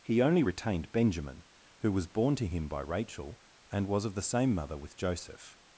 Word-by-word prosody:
He 115 +1 +3
only 160 +6 +6
retained 90 - -1
Benjamin, 85 - +1 0.4
who 110 - +3
was 95 -4 0
born 115 - +3
to 120 - -1
him 85 -3 -4
by - - -4
Rachel, - - -6 0.3
and 100 -1 0
was 100 +2 +1
of 105 -4 -4
the 100 - -3
same 125 -1 +3
mother 75 -3 -5
with 75 +2 -14
Joseph. 90 -2 -6
100 Hz, 195 wpm, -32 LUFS, 85-115 Hz, 0.4 s, only